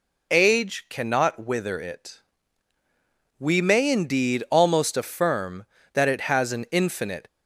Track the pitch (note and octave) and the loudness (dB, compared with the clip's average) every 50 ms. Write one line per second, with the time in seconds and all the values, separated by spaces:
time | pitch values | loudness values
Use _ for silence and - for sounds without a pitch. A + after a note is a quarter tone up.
0 | _ _ _ _ _ _ D#3 E3+ F#3 G3+ A3 A#3 A#3 F#3+ - - - _ - C#3 | _ _ _ _ _ _ 4 4 6 6 4 2 0 -4 -10 -14 -16 _ -8 -8
1 | A#2+ A2+ A#2 B2+ D#3 E3+ - - A2 A#2 B2+ A#2+ G2 G#2 F#2+ E2 E2 F2 - - | -4 0 0 2 2 0 -2 -6 -6 -4 -4 -4 -2 -4 -6 -6 -6 -10 -10 -12
2 | _ - - _ _ _ _ _ _ _ _ _ _ _ _ _ _ _ _ _ | _ -20 -20 _ _ _ _ _ _ _ _ _ _ _ _ _ _ _ _ _
3 | _ _ _ _ _ _ _ _ C3 D3+ E3+ F3+ F3 F#3 G3+ A#3 C4+ D4 C#4 A3 | _ _ _ _ _ _ _ _ -2 0 0 2 4 4 2 4 4 2 0 0
4 | E3+ B2+ C3+ C3 B2+ B2 B2 B2 A#2 _ - E3 F3 F3 E3+ D#3 D3+ - - C3 | 0 0 0 0 2 0 0 -2 -2 _ 4 4 4 4 4 2 0 0 -4 -6
5 | A2+ - - - F3 E3+ C#3+ G#2+ F#2+ F#2 F2+ F#2 G#2 _ _ _ _ _ _ C#3 | -6 -6 -4 -2 -2 0 0 -2 -4 -6 -10 -12 -14 _ _ _ _ _ _ 0
6 | C#3 C#3 C3+ A#2 - - C#3+ C3 B2+ A#2+ B2 A#2 A#2 _ - F3+ F#3 F3 - - | 2 2 0 -2 -2 0 0 0 0 -2 -4 -8 -6 _ 0 0 0 0 -2 -4
7 | B2 G2+ F#2 D#2 - - _ _ _ | -6 -6 -6 -10 -12 -18 _ _ _